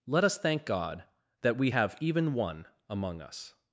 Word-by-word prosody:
"Let 160 +8 +4
us 205 - +4
thank 155 -2 +1
God - - -3 0.4
that 120 -1 +3
we 135 -1 +3
have 110 -5 +2
even 160 -1 +1
one 85 -10 -3 0.2
among 95 -5 -5
us." - - -12
130 Hz, 175 wpm, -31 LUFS, 100-155 Hz, 0.4 s, Let